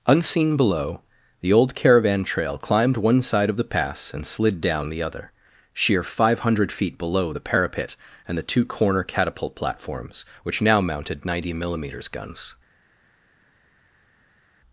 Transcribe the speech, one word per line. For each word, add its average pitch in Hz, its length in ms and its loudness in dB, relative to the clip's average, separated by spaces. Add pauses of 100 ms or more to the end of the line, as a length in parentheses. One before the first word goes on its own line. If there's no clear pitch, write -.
Unseen 156 500 2
below, 85 440 0 (400)
the 92 120 2
old 127 220 4
caravan 107 480 4
trail 76 340 -4
climbed 117 400 0
one 117 240 4
side 104 300 2
of 101 60 -2
the 120 60 -2
pass - 480 -4
and 78 140 -8
slid 110 340 0
down 78 300 -2
the 80 140 -4
other, 80 280 -8 (440)
sheer 92 260 2
five 113 380 2
hundred 107 320 2
feet - 260 -4
below 85 360 -2
the 73 100 -6
parapet - 560 -2 (300)
and 87 120 -4
the - 40 -4
two 120 220 2
corner 95 380 0
catapult 82 540 -4
platforms 64 680 -6 (200)
which - 180 -4
now 107 180 4
mounted 76 440 -4
ninety 87 280 -4
millimeters 80 540 -6
guns. - 480 -10 (2250)